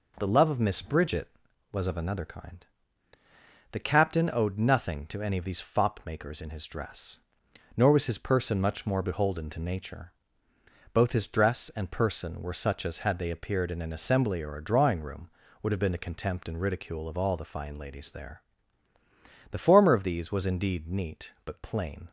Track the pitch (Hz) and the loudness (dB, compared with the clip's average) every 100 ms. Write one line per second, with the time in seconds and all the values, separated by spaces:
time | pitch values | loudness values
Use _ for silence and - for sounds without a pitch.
0 | _ - 98 120 156 131 107 90 - 151 | _ -4 2 4 4 4 0 0 0 0
1 | 175 85 - _ _ _ _ 101 90 85 | 2 -2 -4 _ _ _ _ -2 -2 -2
2 | 85 98 80 90 80 87 _ _ _ _ | -4 -4 -8 -12 -14 -18 _ _ _ _
3 | _ _ _ _ - - _ 107 - 151 | _ _ _ _ -20 -20 _ -8 2 4
4 | 160 165 165 120 107 98 117 131 - 76 | 4 2 0 2 0 2 4 4 2 -6
5 | 76 101 104 95 90 90 - - 101 - | -8 -6 -2 -2 -2 -6 -2 0 0 0
6 | - 78 73 76 80 76 - 80 - - | -12 -10 -10 -10 -8 -8 -8 -8 -8 -8
7 | - - _ _ _ - _ - 131 147 | -10 -12 _ _ _ -20 _ 4 6 6
8 | - 110 - 131 - 98 98 - - 95 | 2 -2 2 2 2 2 2 0 -2 0
9 | 92 85 101 85 80 82 85 92 - - | -2 0 0 0 -6 -6 -4 -4 -6 -12
10 | 82 _ _ _ _ _ _ _ - 113 | -14 _ _ _ _ _ _ _ -2 2
11 | 120 117 - - 107 123 - - 92 - | 4 2 0 4 4 4 -2 -2 -6 0
12 | 113 - 82 87 87 90 110 95 87 - | 0 0 -4 -6 -4 0 0 0 -4 -2
13 | 107 87 85 85 - 98 87 85 82 80 | -2 -2 -4 -6 -2 -2 0 -2 -4 -2
14 | - 131 117 90 76 76 76 120 143 87 | 2 2 2 -2 -6 -8 0 4 4 0
15 | 73 73 82 _ _ _ 107 98 98 87 | -6 -10 -16 _ _ _ -2 0 0 0
16 | - 85 98 90 - 82 95 92 - 80 | -6 -4 -4 -4 -6 -4 -2 -4 -6 -6
17 | 80 85 98 87 80 78 73 73 71 69 | -4 -2 0 -2 -6 -8 -8 -10 -10 -10
18 | 69 - 73 - _ _ _ _ _ _ | -10 -10 -14 -16 _ _ _ _ _ _
19 | _ _ - - - - - 196 190 113 | _ _ -20 -20 -12 -2 8 8 8 4
20 | 95 85 82 101 95 90 98 90 80 98 | 2 -2 -2 -2 0 0 0 -2 -4 -4
21 | 82 78 - _ - - - 110 82 - | -6 -8 -14 _ -14 -12 -6 -4 -4 -8
22 | 85 | -16